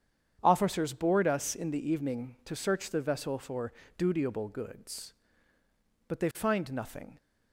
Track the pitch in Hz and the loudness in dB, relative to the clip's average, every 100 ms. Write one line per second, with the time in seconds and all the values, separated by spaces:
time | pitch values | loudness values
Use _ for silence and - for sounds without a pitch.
0 | _ _ _ _ 170 180 196 - 156 135 | _ _ _ _ 6 6 4 2 -2 0
1 | 165 196 175 139 - - 170 147 143 160 | 4 4 4 2 -2 -4 -2 -2 0 0
2 | 139 123 127 - - 156 - 190 - 160 | 0 -2 -6 -14 -10 -4 0 -2 0 -2
3 | 143 139 156 135 - 127 117 - - - | 0 -2 -2 -6 -4 -6 -6 -8 -20 0
4 | 180 165 135 110 104 117 104 - - - | 2 2 0 -2 -6 -6 -10 -10 -14 -14
5 | - _ _ _ _ _ _ _ _ _ | -14 _ _ _ _ _ _ _ _ _
6 | _ 165 170 - 220 214 135 131 107 - | _ -2 -2 0 0 2 0 -6 -6 -10
7 | - - _ _ _ | -14 -18 _ _ _